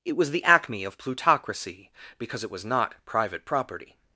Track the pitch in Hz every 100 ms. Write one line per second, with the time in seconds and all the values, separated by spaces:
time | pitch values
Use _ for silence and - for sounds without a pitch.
0 | - 151 147 160 - 170 - 107 95 -
1 | 135 127 170 151 - 101 95 90 95 -
2 | - - 117 117 107 92 104 127 110 -
3 | - 113 107 87 - 143 123 87 - _
4 | _